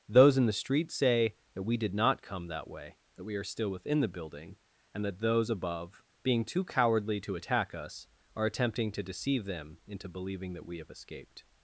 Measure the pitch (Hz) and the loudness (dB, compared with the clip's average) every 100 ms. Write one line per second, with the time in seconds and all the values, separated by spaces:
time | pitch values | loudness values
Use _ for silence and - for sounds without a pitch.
0 | - 113 143 131 120 104 - 139 165 - | 8 10 10 8 4 2 0 -2 -2 2
1 | 131 120 113 _ _ 95 98 117 107 101 | 4 4 2 _ _ -6 -2 0 0 2
2 | 117 - - 95 87 80 - 80 73 - | 2 2 -4 -8 -6 -8 -8 -12 -12 -16
3 | _ - 98 101 101 - 107 92 - 151 | _ -12 -6 -6 -6 -4 -4 -4 -2 0
4 | 113 90 80 73 85 98 _ _ _ 107 | 0 -2 -8 -10 -12 -16 _ _ _ -4
5 | 104 95 113 117 113 104 87 85 87 - | -4 0 2 2 2 -2 -2 -4 -8 -16
6 | _ _ 131 120 113 185 185 139 120 113 | _ _ 0 2 2 -2 -2 2 4 2
7 | 104 104 101 90 - 123 101 85 76 - | 0 -4 -4 -6 0 0 0 -6 -10 -12
8 | - _ _ - 110 - 120 113 110 101 | -18 _ _ -2 -2 0 -2 0 -4 -4
9 | 92 92 139 135 98 85 76 90 - 101 | -8 -4 -2 -2 -2 -6 -8 -16 -12 -10
10 | 92 87 95 95 92 85 76 85 80 - | -8 -6 -6 -4 -6 -8 -8 -10 -10 -16
11 | - 76 - - _ _ | -12 -14 -14 -20 _ _